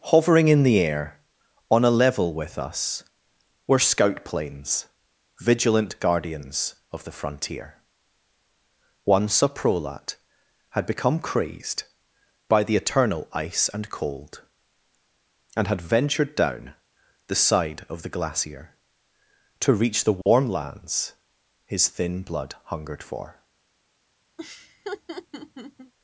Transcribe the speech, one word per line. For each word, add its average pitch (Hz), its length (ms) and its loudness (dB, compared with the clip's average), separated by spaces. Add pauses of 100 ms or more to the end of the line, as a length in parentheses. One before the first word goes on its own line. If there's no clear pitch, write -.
Hovering 160 420 6
in 147 160 8
the 120 160 6
air, 76 400 -2 (500)
on 117 160 6
a 120 60 6
level 117 420 2
with 78 240 -8
us, - 460 -6 (640)
were 135 100 4
scout - 480 2
planes, 71 640 -6 (520)
vigilant 110 600 2
guardians 80 760 -2 (180)
of 82 120 -12
the 85 80 -12
frontier. - 640 -10 (1300)
Once 101 380 4
a 143 60 2
prolat 85 680 -4 (560)
had 92 160 -2
become 139 320 -2
crazed 85 640 -6 (680)
by 107 140 6
the 107 120 0
eternal 101 560 0
ice - 440 -2
and 104 160 -8
cold, 71 500 -8 (1120)
and 104 120 0
had 98 140 -2
ventured 135 540 0
down 65 400 -2 (540)
the 95 80 -4
side 82 540 0
of 85 120 -10
the 80 120 -10
Glacier, 76 600 -6 (840)
to 131 140 4
reach 107 300 0
the 101 140 2
warm 117 300 4
lands 78 640 -6 (540)
his - 240 0
thin 90 320 -2
blood 76 320 -6 (100)
hungered 78 380 -8
for. - 380 -12 (2750)